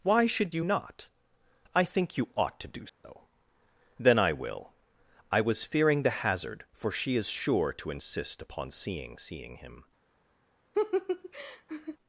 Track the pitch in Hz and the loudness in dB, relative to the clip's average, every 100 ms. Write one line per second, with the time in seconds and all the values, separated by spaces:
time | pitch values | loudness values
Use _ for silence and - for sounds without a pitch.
0 | 185 226 233 - 196 160 170 190 - - | 4 4 4 2 -2 -2 0 -2 -4 -18
1 | - _ _ _ _ _ _ 180 180 - | -20 _ _ _ _ _ _ 0 2 0
2 | 185 - 120 - 87 - - - - _ | 0 -2 -2 0 -2 -2 -14 -12 -14 _
3 | - - _ _ _ _ _ _ _ - | -20 -20 _ _ _ _ _ _ _ 4
4 | 120 113 92 71 58 50 - _ _ _ | 6 8 6 2 -4 -8 -12 _ _ _
5 | _ - _ 107 113 110 - 151 156 147 | _ -20 _ 2 2 0 0 2 4 4
6 | 127 - 110 92 - - - _ 110 - | 2 2 0 0 -4 -10 -18 _ -4 -2
7 | - 123 104 - - 110 76 - - 71 | 0 0 0 -2 2 2 2 -2 -8 -6
8 | - - - - - - 67 - - 85 | -4 -4 -4 -8 -10 -8 -6 -4 -4 -6
9 | 60 60 - 80 60 62 62 60 _ _ | -8 -10 -8 -8 -12 -16 -16 -18 _ _
10 | _ _ _ _ _ _ _ 403 427 370 | _ _ _ _ _ _ _ -4 0 -2
11 | 381 359 - 571 554 - _ 302 311 302 | -2 -8 -8 -14 -14 -16 _ -12 -12 -14